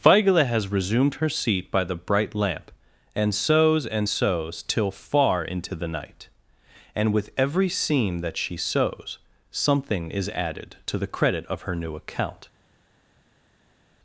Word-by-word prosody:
Feigele 190 -7 +7
has 110 -4 0
resumed 110 +8 +2
her 155 - 0
seat 100 - 0
by 95 - +2
the 90 +1 -4
bright 100 +5 0
lamp, 100 -6 -2 0.4
and 105 -1 +1
sews 155 +7 +4
and 110 -2 -1
sews 85 -4 0
till 105 -4 0
far 135 - +2
into 90 +1 -5
the 85 +1 -5
night, 80 - -9 0.7
and 105 0 +1
with 105 -1 0
every 160 +9 +2
seam 110 - +1
that 85 -1 -5
she - - -2
sews, - - -1 0.3
something 110 - 0
is 100 -2 -2
added - - -5
to - - -1
the - - -2
credit - - 0
of - - -5
her 90 - -4
new 80 -2 -5
account. 75 - -6
105 Hz, 150 wpm, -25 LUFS, 90-135 Hz, 0.7 s, Feigele